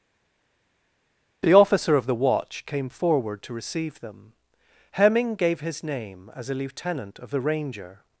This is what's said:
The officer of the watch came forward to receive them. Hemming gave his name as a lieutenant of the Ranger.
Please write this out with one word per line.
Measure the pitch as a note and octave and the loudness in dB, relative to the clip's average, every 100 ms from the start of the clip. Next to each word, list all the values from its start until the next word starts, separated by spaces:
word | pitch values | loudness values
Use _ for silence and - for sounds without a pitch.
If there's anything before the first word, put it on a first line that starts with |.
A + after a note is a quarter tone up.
| _ _ _ _ _ _ _ _ _ _ _ _ _ _ | _ _ _ _ _ _ _ _ _ _ _ _ _ _
The | - | 8
officer | F#3+ G3+ G3 - | 8 8 4 4
of | D3 A#2 | 2 2
the | |
watch | A#2 C3 G#2+ - - | 0 2 0 -2 -16
came | - C#3+ C3 | -8 -6 -6
forward | - F3 D3 A2 G#2 | -2 0 0 -2 -10
to | - | -10
receive | A#2 - E3 D#3+ - | -10 -8 -8 -8 -10
them. | A2+ G2+ G#2 _ _ _ _ _ _ | -16 -16 -20 _ _ _ _ _ _
Hemming | - G#3 A3+ A#3+ | 4 4 4 -2
gave | G#3+ E3+ E3 | 0 0 0
his | D#3+ D#3 | -6 -8
name | D#3 C3+ G#2+ F#2 G2 C#3 | -6 -6 -6 -12 -16 -12
as | A#2+ | -8
a | |
lieutenant | C3+ C3+ - F3+ D#3 G2+ - | -6 -6 -6 -6 -6 -8 -14
of | A2+ | -6
the | C#3 | -4
Ranger. | C3+ D#3 D3 G#2+ F2+ G2 _ _ | -2 -2 -6 -10 -14 -18 _ _